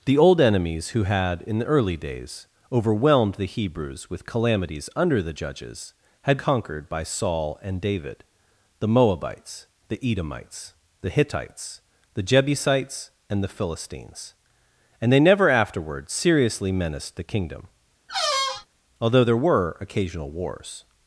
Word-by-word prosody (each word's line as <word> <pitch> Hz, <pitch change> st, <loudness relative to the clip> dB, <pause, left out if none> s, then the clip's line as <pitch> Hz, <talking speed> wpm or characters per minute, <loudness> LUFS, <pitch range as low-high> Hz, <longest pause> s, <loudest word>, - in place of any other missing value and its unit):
The 135 Hz, +1 st, +3 dB
old 175 Hz, +2 st, +8 dB
enemies 85 Hz, -6 st, +2 dB
who 115 Hz, -, -1 dB
had 95 Hz, -3 st, -1 dB
in 110 Hz, 0 st, -3 dB
the 120 Hz, -, -2 dB
early 130 Hz, -, +2 dB
days 60 Hz, -5 st, -11 dB, 0.2 s
overwhelmed 115 Hz, -1 st, +3 dB
the 100 Hz, -, -4 dB
Hebrews 85 Hz, -, -7 dB
with -, -, -10 dB
calamities 100 Hz, -10 st, -2 dB
under 160 Hz, -, +2 dB
the 80 Hz, -2 st, -7 dB
Judges 75 Hz, -, -11 dB, 0.3 s
had 140 Hz, 0 st, +2 dB
conquered 100 Hz, -, -2 dB
by 80 Hz, -1 st, -6 dB
Saul 80 Hz, -2 st, -3 dB
and 95 Hz, -2 st, -7 dB
David, 100 Hz, -6 st, -5 dB, 0.6 s
the 110 Hz, -, -2 dB
Moabites, 115 Hz, -6 st, +1 dB, 0.2 s
the -, -, -6 dB
Edomites, 95 Hz, -, -6 dB, 0.3 s
the -, -, -5 dB
Hittites, -, -, -3 dB, 0.3 s
the -, -, -4 dB
Jebusites, 135 Hz, +3 st, +1 dB, 0.2 s
and 100 Hz, -1 st, -1 dB
the 95 Hz, -, -3 dB
Philistines, 85 Hz, -4 st, -9 dB, 0.7 s
and 115 Hz, +2 st, +2 dB
they 135 Hz, +1 st, +8 dB
never 190 Hz, +4 st, +7 dB
afterward 80 Hz, -, 0 dB
seriously 125 Hz, -, +2 dB
menaced 85 Hz, -7 st, -5 dB
the -, -, -8 dB
kingdom, 90 Hz, -9 st, -7 dB, 1.3 s
although 120 Hz, +2 st, +5 dB
there 120 Hz, -1 st, +4 dB
were 115 Hz, -, +2 dB
occasional 90 Hz, -7 st, -6 dB
wars. 90 Hz, +2 st, -9 dB
100 Hz, 135 wpm, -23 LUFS, 85-130 Hz, 1.3 s, old